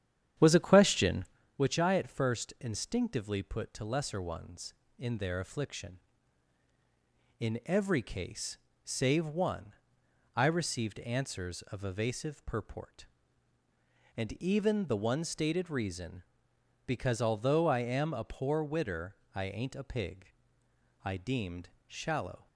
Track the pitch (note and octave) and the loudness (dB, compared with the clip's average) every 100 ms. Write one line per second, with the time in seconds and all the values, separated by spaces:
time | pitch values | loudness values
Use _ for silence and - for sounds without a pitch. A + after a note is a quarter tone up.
0 | _ _ _ _ D#3 E3 - G3 G3 - | _ _ _ _ 8 8 10 10 10 4
1 | F2+ F2+ F2 _ _ - C3+ - F3 F#3+ | 2 2 -6 _ _ -2 0 2 2 2
2 | - - C3 A#2 - - A#2+ G#2 - A#3+ | 0 0 0 0 -6 -8 -6 -6 -2 -2
3 | A#3 B2 G2+ G2+ F#2+ A2+ G2+ - G#2+ C3 | 0 -2 -2 -4 -2 -6 -6 -8 -4 -4
4 | C#3 G#2 F2 E2+ F2 F2 - _ _ - | -2 -4 -4 -6 -10 -14 -16 _ _ -8
5 | A#2+ A2+ F#2+ F2+ F#2 - C#3 - F#2 F#2 | -6 -2 -2 -4 -4 -6 -6 -8 -12 -16
6 | _ _ _ _ _ _ _ _ _ _ | _ _ _ _ _ _ _ _ _ _
7 | _ _ _ _ A#2 A2+ - G3 G3 D#3 | _ _ _ _ -2 -2 0 0 2 0
8 | - F#2+ F2 - - - _ _ - - | 0 -6 -6 -8 -10 -10 _ _ -10 0
9 | C3 D3+ D#3 D#3 E3+ F2+ G2+ - _ _ | 2 2 0 -2 -2 -4 -10 -20 _ _
10 | _ _ _ - C#3 E3+ D#3 - A2 - | _ _ _ 2 2 2 -2 -2 -4 -4
11 | A#2 B2 C#3 - F2+ E2+ - G2 G2 F#2 | -4 -4 -4 -6 -8 -8 -10 -8 -6 -2
12 | A#2 - D#3 C#3+ - A2 - - - - | -2 -2 -8 -8 -6 -6 -6 -14 -14 -20
13 | - _ _ _ _ _ _ _ _ _ | -20 _ _ _ _ _ _ _ _ _
14 | _ - A2 - F3 G#3 G#3 G#3+ E3+ G#2 | _ -6 -6 -4 0 2 2 0 0 2
15 | A2 C#3 E3 - D#3 E3 F3 C#3 G#2 F2 | 2 0 -2 -2 0 0 -2 -2 -2 -4
16 | E2+ F2+ - _ _ _ _ _ - B2 | -10 -12 -18 _ _ _ _ _ -4 0
17 | C3 A2+ A2+ G#2+ B2+ D#3 E3+ B2 A#2+ B2+ | 0 2 2 2 2 4 4 2 0 0
18 | D#3 B2 A2+ - C3+ D#3 D3 D#3+ B2+ E2 | 0 -2 -6 -4 -2 0 -2 -2 -2 -4
19 | F2 - _ G2+ F#2+ G2+ C3 C3+ C3+ B2 | -6 -14 _ -6 -4 -4 -6 -8 -8 -6
20 | F2 F#2 - _ _ _ _ _ _ _ | -6 -8 -20 _ _ _ _ _ _ _
21 | G2 F#2+ F#2 C3 F#2+ F2 E2+ _ _ - | -6 -6 -2 -2 -2 -8 -12 _ _ -8
22 | - D3+ F#2 - - | -4 -2 -4 -12 -20